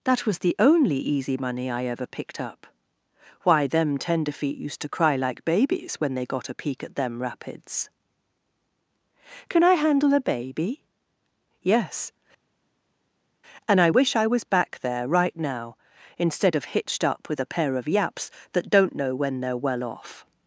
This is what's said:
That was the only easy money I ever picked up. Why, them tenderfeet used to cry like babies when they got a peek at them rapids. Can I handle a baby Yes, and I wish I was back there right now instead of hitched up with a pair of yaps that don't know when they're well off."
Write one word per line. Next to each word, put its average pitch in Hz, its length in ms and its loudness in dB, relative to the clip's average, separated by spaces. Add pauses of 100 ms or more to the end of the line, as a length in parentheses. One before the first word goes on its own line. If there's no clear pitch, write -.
That 254 220 0
was 196 140 0
the 180 180 0
only 254 400 4
easy 135 400 -2
money 127 320 -4
I 123 160 -2
ever 123 220 -4
picked - 320 -10
up. 120 280 -10 (760)
Why, 151 240 4
them 151 300 2
tenderfeet 151 600 -2
used 147 240 -8
to 147 80 -6
cry 156 260 2
like 131 300 -4
babies 196 500 0
when 139 180 -2
they 127 120 -2
got 123 240 -6
a 113 60 -8
peek - 280 -6
at 165 120 -12
them 123 260 -2
rapids. - 680 -8 (1600)
Can 339 140 4
I 359 120 6
handle 294 380 4
a 285 80 4
baby 151 600 -4 (760)
Yes, 196 500 -2 (1600)
and 190 140 6
I 165 80 6
wish 233 260 2
I 220 120 2
was 226 180 0
back - 360 -2
there 123 280 -4
right 175 280 0
now 127 400 -6 (420)
instead 170 360 0
of - 120 -2
hitched - 360 -4
up - 260 -2
with 151 120 -4
a 127 60 -2
pair 143 300 -2
of 127 120 -4
yaps 185 420 -2 (220)
that - 180 -2
don't 196 240 4
know 135 220 -2
when 135 240 -2
they're 127 160 -2
well 127 260 -2
off." - 440 -10 (200)